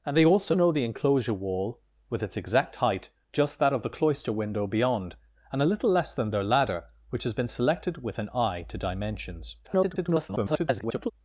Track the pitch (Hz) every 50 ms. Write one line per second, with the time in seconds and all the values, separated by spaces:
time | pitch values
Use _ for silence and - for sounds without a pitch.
0 | _ 147 139 156 160 160 185 208 - - 233 185 175 175 156 147 123 117 113 -
1 | - 139 139 135 110 123 107 95 98 95 92 92 95 110 120 _ _ _ _ _
2 | _ _ 120 104 104 98 - 107 - 95 104 131 135 - - - 127 117 101 92
3 | - - _ _ _ _ - - 143 143 - - 147 139 139 127 - 120 - -
4 | 160 156 143 - - - 107 107 107 104 104 104 104 98 107 110 120 127 123 104
5 | 92 90 - - _ _ _ _ _ - - 135 139 160 208 208 - 220 185 180
6 | 151 - - - 113 107 104 101 98 101 120 139 135 110 92 85 - - _ _
7 | _ - - 120 - 123 110 - 120 113 - - 123 135 170 175 - 180 165 143
8 | 123 110 - - 104 101 - 123 120 104 90 87 87 - - - - 92 92 95
9 | 104 107 107 - - 92 90 82 - - - - _ - - 185 190 185 - -
10 | 175 175 170 160 - - - - 104 101 - - - 143 127 95 - 113 - 123
11 | - 233 _ _